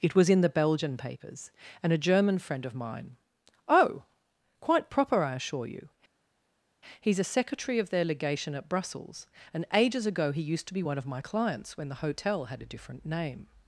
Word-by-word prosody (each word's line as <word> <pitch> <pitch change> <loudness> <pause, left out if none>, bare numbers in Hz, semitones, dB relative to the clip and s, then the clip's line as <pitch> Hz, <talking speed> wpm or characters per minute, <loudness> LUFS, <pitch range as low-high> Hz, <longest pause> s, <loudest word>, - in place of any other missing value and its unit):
It 175 0 +1
was 185 -1 +8
in 190 -1 +8
the 175 - +5
Belgian 155 -3 +1
papers, 65 - -12 0.3
and 170 -1 +3
a - - +4
German 190 +4 +4
friend 140 -6 -6
of 130 - -8
mine 120 0 -10 0.5
Oh! - - +6 0.6
quite 330 0 +2
proper 275 - +3
I 135 -4 -3
assure 130 -1 -5
you! - - -13 1.1
He's 205 -2 +1
a - - +3
Secretary 255 - -1
of 215 -5 0
their 180 -2 +2
legation 150 -1 -2
at 140 - -9
Brussels 180 0 -6 0.2
and 165 +1 -5
ages 240 +2 +4
ago 170 -8 0
he 165 +3 -3
used 160 +1 -4
to 190 - -10
be 190 -1 -2
one 145 -4 -3
of 135 - -6
my 130 -1 -7
clients 220 +9 -3
when 150 -3 -8
the 140 - -8
Hotel 160 +4 -3
had 130 -2 -11
a - - -13
different 120 +4 -15
name. 160 -3 -6
165 Hz, 195 wpm, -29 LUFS, 140-195 Hz, 1.1 s, was